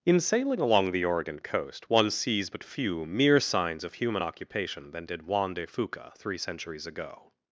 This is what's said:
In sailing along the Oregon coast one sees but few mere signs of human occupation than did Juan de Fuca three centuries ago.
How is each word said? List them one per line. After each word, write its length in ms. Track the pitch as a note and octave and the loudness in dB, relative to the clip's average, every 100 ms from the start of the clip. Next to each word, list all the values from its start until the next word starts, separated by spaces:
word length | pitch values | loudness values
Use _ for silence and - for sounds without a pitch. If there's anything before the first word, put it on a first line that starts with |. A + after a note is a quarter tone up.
In 160 | - F3 | 6 4
sailing 400 | - A#3+ C#4 A#3+ | 4 0 0 0
along 320 | B2+ G#2 F#2+ | 6 6 6
the 140 | F2+ | 2
Oregon 320 | F2 F2 D#2 D2 | 2 0 -2 -8
coast 500 | - F#2+ C#2 - - | -4 -4 -4 -12 4
one 220 | A2+ G#2+ | 6 6
sees 400 | G2+ - G#2+ F#2 | 0 -2 -2 -4
but 160 | - | -10
few 420 | - - A#2 E2 | -12 -6 -4 -4
mere 360 | D#2 G2+ C#3+ C#3+ | -4 2 6 6
signs 420 | - G2 E2+ E2 | 4 0 0 -4
of 120 | E2+ | -10
human 280 | - A#2+ G#2 | -4 -2 -2
occupation 680 | E2+ - - G#2+ F2 - C#2+ | -4 -6 -8 -6 -6 -10 -12
than 160 | E2+ E2+ | -12 -8
did 160 | E2+ | -10
Juan 320 | D#2+ G2+ F#2+ F2 | -2 0 0 -4
de 100 | E2 | -8
Fuca 500 | - G#2 - - - | -6 -6 -6 -14 -10
three 220 | G#2+ F2+ | -8 -6
centuries 480 | - E2+ E2+ D#2 D#2+ | -8 -8 -10 -10 -10
ago. 460 | D#2+ D#2 - _ _ _ | -10 -12 -14 _ _ _